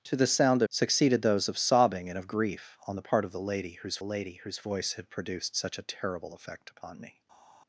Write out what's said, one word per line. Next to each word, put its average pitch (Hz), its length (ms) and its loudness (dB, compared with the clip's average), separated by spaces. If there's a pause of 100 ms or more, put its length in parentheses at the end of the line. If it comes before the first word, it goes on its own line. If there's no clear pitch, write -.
To - 100 -2
the 131 100 6
sound 127 440 4
succeeded 123 520 4
those 104 260 4
of 98 100 -6
sobbing 98 500 4
and 90 100 -6
of 92 80 -8
grief 107 600 -4
on 101 100 -6
the 95 80 -6
part 107 220 2
of 90 80 -8
the 92 80 -6
lady 95 340 -4
whose - 280 -8
lady 98 340 -6
whose - 240 -10
voice 98 360 -4
had - 140 -12
produced 90 460 -6
such - 240 -4
a 98 40 -12
terrible 87 520 -8
effect - 340 -16
upon 87 320 -16
me. - 220 -20 (460)